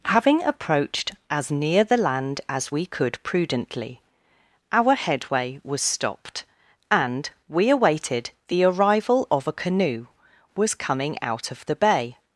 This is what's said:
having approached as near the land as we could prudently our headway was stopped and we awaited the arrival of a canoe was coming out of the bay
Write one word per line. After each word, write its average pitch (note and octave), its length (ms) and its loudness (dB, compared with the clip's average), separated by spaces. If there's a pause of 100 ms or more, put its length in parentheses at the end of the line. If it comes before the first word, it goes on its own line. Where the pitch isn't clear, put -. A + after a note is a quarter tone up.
having C#4 380 2
approached - 680 -2 (180)
as D3 220 -4
near D3+ 320 2
the B3 140 2
land C3+ 520 -2
as C3+ 240 -6
we D#3 160 -4
could - 360 -4
prudently B2 800 -4 (720)
our A#3 220 4
headway C3+ 680 -2
was C3+ 200 -4
stopped - 600 -4 (460)
and C3+ 400 0 (180)
we F3 200 2
awaited D#3 640 2 (160)
the F3+ 180 2
arrival G#3 680 2
of C#3+ 180 2
a D#3 60 -2
canoe D#3+ 540 -2 (480)
was G#3+ 200 0
coming C3+ 460 -4
out A2+ 300 -6
of - 140 -14
the D3+ 100 -2
bay D3 420 2 (180)